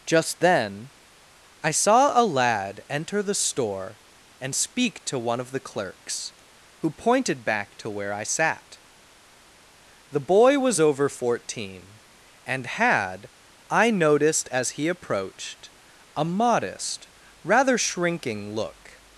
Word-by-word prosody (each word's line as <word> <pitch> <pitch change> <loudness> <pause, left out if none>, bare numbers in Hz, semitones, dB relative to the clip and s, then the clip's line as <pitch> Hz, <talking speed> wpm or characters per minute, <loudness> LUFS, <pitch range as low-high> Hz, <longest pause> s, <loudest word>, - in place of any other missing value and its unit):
Just 160 0 +2
then 120 - +2 0.7
I 160 - +2
saw 240 - +6
a 240 - +6
lad 120 - 0
enter 165 +9 -3
the 205 0 -3
store 95 - -2 0.4
and 130 +1 -6
speak 250 -4 -1
to 140 - -3
one 120 0 -3
of 125 0 -9
the 135 - -5
clerks, - - -8 0.5
who 160 - -1
pointed 185 - 0
back 105 -2 -3
to - - -10
where 100 -1 -7
I 105 +1 -6
sat. 160 +9 -1 1.3
The 145 - -2
boy 220 - +6
was 260 -7 +2
over 145 -3 +4
fourteen, 110 -6 -6 0.4
and - - -4
had, - - +1 0.4
I 210 +8 +5
noticed 155 -5 +3
as 125 -2 0
he 145 +2 -4
approached, 100 - -6 0.4
a 150 - -1
modest, 220 +7 -1 0.3
rather 265 -2 +4
shrinking 155 - -2
look. 110 - -9
150 Hz, 125 wpm, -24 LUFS, -, 1.3 s, saw